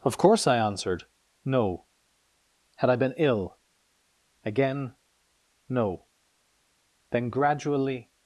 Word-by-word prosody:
Of - - 0
course 225 0 +6
I - - +6
answered, 100 -5 -2 0.4
No. 120 -10 0 0.9
Had 135 - +2
I 125 - +6
been 130 +1 0
ill? 120 - +1 0.9
again, 135 +3 -1 0.7
No. 110 -8 -2 1.1
Then 120 0 -1
gradually 135 -1 0
130 Hz, 95 wpm, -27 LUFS, 110-135 Hz, 1.1 s, course